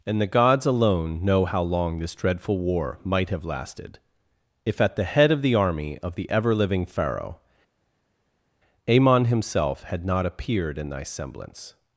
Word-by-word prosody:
And 105 +1 -2
the 105 - +1
gods 125 +6 +4
alone 95 - +1
know 95 -1 +3
how 90 0 -2
long 85 -1 -2
this 85 0 -5
dreadful 90 +3 -2
war 90 -2 -3
might 95 -1 -1
have - - -5
lasted - - -9 0.6
if - - -4
at - - +2
the - - -1
head 150 +1 +5
of 155 -3 +2
the 135 -4 +2
army 80 -8 0
of 90 +2 -8
the - - -8
ever 110 +1 +2
living 100 -4 0
pharaoh, 90 0 -5 1.5
Amon 125 +1 +6
himself 110 - -1
had 90 0 -7
not 95 0 0
appeared 90 - -4
in 75 -1 -7
thy 70 -1 -8
semblance. - - -10
95 Hz, 165 wpm, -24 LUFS, 85-115 Hz, 1.5 s, Amon